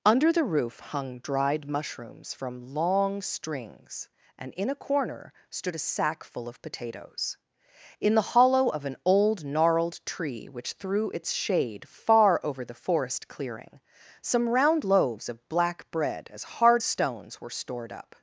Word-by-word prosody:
Under 260 +11 +6
the 335 -1 +3
roof 150 - -1
hung 135 -4 -6
dried 140 +3 -1
mushrooms 145 -5 -6
from 125 0 -9
long 195 +5 +1
strings 145 - -7 0.3
and 130 0 -10
in 195 +4 -2
a 275 - 0
corner 280 0 -2 0.2
stood 180 -3 -4
a 160 - -3
sack 155 +1 -1
full 120 -1 -9
of 120 - -16
potatoes. 120 -1 -6 0.6
In 210 +1 +3
the 220 -2 +2
hollow 255 +1 +7
of 150 -1 -4
an 140 -2 -5
old 200 -1 +4
gnarled 165 +3 +2
tree 140 - -5
which 125 -3 -7
threw 200 +3 -2
its - - -3
shade - - -1
far 220 -4 +5
over 135 -4 -4
the 120 -1 -14
forest - - -1
clearing, - - -9 0.4
some 240 -1 +2
round 290 +6 +4
loaves 135 - +2
of 120 0 -10
black 175 +1 -1
bread 160 -2 -3
as - - -11
hard 235 0 +7
stones 125 - -2
were 120 - -10
stored 120 0 -7
up. - - -13
165 Hz, 160 wpm, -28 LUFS, 130-220 Hz, 0.6 s, hollow